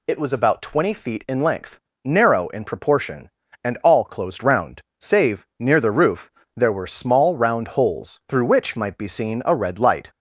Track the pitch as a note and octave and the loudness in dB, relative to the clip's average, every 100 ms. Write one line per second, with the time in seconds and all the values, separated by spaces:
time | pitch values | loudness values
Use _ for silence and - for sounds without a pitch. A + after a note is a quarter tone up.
0 | - C#3 C#3+ B2 A2 G2 - D3+ F#3 G#3+ | -4 -4 -2 0 0 0 -2 -2 -2 -4
1 | B2+ A2 - C3 D#3 - - - _ _ | -6 -8 -6 -2 -2 -2 -10 -20 _ _
2 | B2+ E3+ A3+ G#2 F2 G#2+ G#2+ G#2+ - C#3+ | -2 2 4 2 0 -8 -10 -6 0 0
3 | - D2+ A#1+ _ _ - B2 B2 E3 C#3+ | 0 -12 -18 _ _ -8 -8 0 4 4
4 | G#2 - F#2+ - B2 B2 D2 C2+ _ _ | 2 -6 -8 -2 2 2 -2 -14 _ _
5 | - G3+ C#3 G#2 _ _ A#2+ D#3 A2+ G#2+ | 0 2 2 -2 _ _ 2 2 2 2
6 | D#3 F2 - _ _ - A#2 G2 F2+ - | 0 0 -12 _ _ 0 0 0 -8 -8
7 | B2 B2+ E3 D3+ A#2 A#2 A2+ - A#2 D2 | 0 2 2 0 -2 -2 -4 0 0 -2
8 | - - - C3 A#2+ B3+ - - G#2 F2+ | -12 -20 -4 -2 2 2 0 -6 -6 -6
9 | G2+ - A2 A2+ C3 D#3 F#2 F2+ A#2+ E2 | -8 -6 -4 -2 0 0 -2 2 2 2
10 | - _ | -4 _